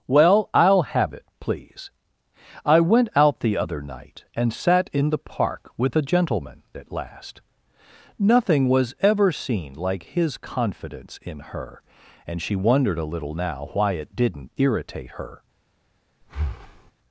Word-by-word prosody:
"Well, 170 +10 +6
I'll 190 +2 +6
have - - -1
it, - - -15
please." - - -7 0.7
"I 155 +2 +7
went 225 +8 +4
out 145 -3 +5
the 110 -3 0
other 75 - -3
night 70 -3 -14
and 120 -1 0
sat 180 +6 +2
in 145 +1 +1
the 155 - 0
Park - - -5
with 130 +5 -1
a 155 - +4
gentleman," 170 +4 -1
at - - -15
last. - - -10 0.8
Nothing 200 - +4
was 130 -1 +2
ever 200 -2 +4
seen 90 - -5
like 95 +3 -4
his 165 -7 -2
confidence 115 -7 -6
in 75 - -10
her - - -11 0.4
and 85 0 -6
she 100 - -3
wondered 120 +4 +2
a 80 - -3
little 75 -1 -6
now 80 -5 -5
why 100 -1 +1
it 75 -4 -8
didn't 75 - -2
irritate 125 - -1
her. - - -12
130 Hz, 145 wpm, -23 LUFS, -, 0.8 s, I